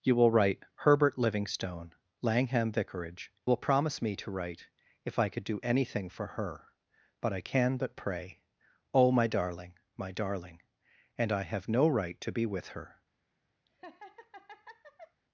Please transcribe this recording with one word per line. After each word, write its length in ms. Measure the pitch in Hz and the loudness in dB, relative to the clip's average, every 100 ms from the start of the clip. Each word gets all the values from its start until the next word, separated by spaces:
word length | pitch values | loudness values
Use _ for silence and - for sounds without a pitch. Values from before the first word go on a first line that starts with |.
You 120 | 131 | 4
will 160 | 120 117 | 6 6
write 320 | 113 98 98 - - | 6 4 2 -10 0
Herbert 420 | 151 143 143 - | 4 6 4 2
Livingstone, 720 | 117 104 101 - 92 87 82 _ _ _ | 0 0 -4 -4 -6 -6 -12 _ _ _
Langham 480 | 117 113 127 127 113 | 0 0 0 0 0
Vicarage, 600 | 110 98 92 85 90 - _ - | -2 -4 -6 -8 -10 -16 _ 0
Will 120 | 123 | 0
promise 420 | - 139 156 - | 2 0 0 -2
me 160 | 113 98 | -4 -4
to 140 | - | -6
write. 380 | 95 87 85 - _ _ _ | -6 -6 -10 -18 _ _ _
If 140 | - - | -6 0
I 100 | 104 | 0
could 160 | - | -2
do 160 | 101 104 | -6 -6
anything 480 | 123 123 123 104 92 | 0 0 0 -4 -6
for 160 | - 104 | -8 -8
her, 380 | - 98 80 - _ _ _ _ _ | -4 -6 -8 -16 _ _ _ _ _
but 120 | 117 | -4
I 80 | 95 | -4
can 360 | - 135 123 131 | -2 0 2 0
but 200 | 127 - | -4 -6
pray. 440 | 104 87 92 - _ _ _ _ _ | -6 -6 -8 -18 _ _ _ _ _
Oh, 180 | 135 127 | 4 6
my 160 | 127 117 | 6 4
darling; 480 | 107 90 87 90 - _ - | 2 0 -4 -12 -20 _ -10
my 140 | 95 | -8
darling! 520 | 95 98 98 87 82 _ _ _ _ _ - | -4 -4 -4 -8 -20 _ _ _ _ _ -4
and 120 | 113 | -2
I 120 | 101 | -2
have 260 | 90 101 - | -2 -6 0
no 180 | 113 156 | 2 2
right 340 | 123 87 - | 2 -2 -6
to 120 | - | -6
be 140 | 107 113 | -4 -2
with 240 | 95 - | -4 -8
her." 300 | 85 80 _ _ _ _ _ _ _ _ _ 349 _ 392 - 453 403 - 427 440 453 587 622 679 _ _ | -14 -16 _ _ _ _ _ _ _ _ _ -20 _ -20 -20 -20 -20 -20 -20 -20 -20 -20 _ -20 _ _